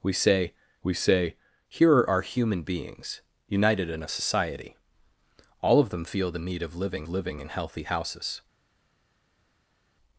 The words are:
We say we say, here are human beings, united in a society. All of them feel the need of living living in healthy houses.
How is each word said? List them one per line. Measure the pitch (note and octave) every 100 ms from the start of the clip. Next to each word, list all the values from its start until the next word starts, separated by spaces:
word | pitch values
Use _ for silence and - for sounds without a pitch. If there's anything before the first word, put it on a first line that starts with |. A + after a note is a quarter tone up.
We | G2
say | F#2 - F#2+ F2+ _ _ _
we | F#2+
say, | F2+ - F#2 E2+ - _ _ _
here | - E3 C3+ -
are | F#2+
human | - B2+ A2+ F#2+
beings, | D#2+ F2 - - - - _ _ _
united | G2 G#2+ G2+ E2+
in | D#2+
a | D#2
society. | - - G#2 E2+ C#2+ - _ _ _ _ _ _ _ _ _
All | F#2 C3
of | A#2
them | F2
feel | D#2 G2 F#2
the | E2+
need | F2 F2
of | E2
living | E2+ F#2+ E2 D#2+
living | F#2 E2+ D2
in | C#2
healthy | - E2 -
houses. | D2+ E2+ E2 - - - _ _ _ _ _ _ _ _ _ _ _ _ _ _ _ _ _